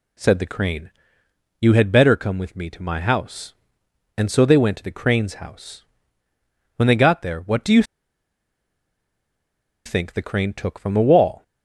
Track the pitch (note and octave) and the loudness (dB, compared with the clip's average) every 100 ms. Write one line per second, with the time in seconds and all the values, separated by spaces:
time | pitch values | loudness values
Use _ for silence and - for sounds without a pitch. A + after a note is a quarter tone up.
0 | _ _ - F#2 F#2 - F#2+ D#2 - _ | _ _ 0 0 -2 -4 -4 -6 -12 _
1 | _ _ _ _ _ _ A2+ A2 G2+ A#2 | _ _ _ _ _ _ 2 4 4 4
2 | C#3 A2 G#2+ F#2+ F2+ F#2 E2+ - F2+ E2 | 4 2 -2 -6 -8 -10 -12 -10 -8 -6
3 | F#2+ B2 A#2 - - _ _ _ _ _ | -2 -4 -4 -18 -20 _ _ _ _ _
4 | _ - G#2+ - C3 D3+ A2+ F#2+ F#2 - | _ -6 -2 0 4 4 2 -4 -12 -6
5 | B2+ A#2 G#2 - F2+ - - - _ _ | -2 -2 -4 -10 -18 -18 -20 -20 _ _
6 | _ _ _ _ _ _ _ - A#2+ A2+ | _ _ _ _ _ _ _ -2 0 4
7 | C#3+ E3+ F#2 E2 F#2 A#2 - A3+ - _ | 2 2 -6 -10 -4 -4 2 2 2 _
8 | _ _ _ _ _ _ _ _ _ _ | _ _ _ _ _ _ _ _ _ _
9 | _ _ _ _ _ _ _ _ - F#2+ | _ _ _ _ _ _ _ _ -6 -6
10 | F2 - - G2+ G2 - F#2+ - G2 G#2 | -4 -10 -6 -4 -4 -6 -10 -8 -4 0
11 | A#2 E3+ F2+ - _ _ | 4 4 4 -4 _ _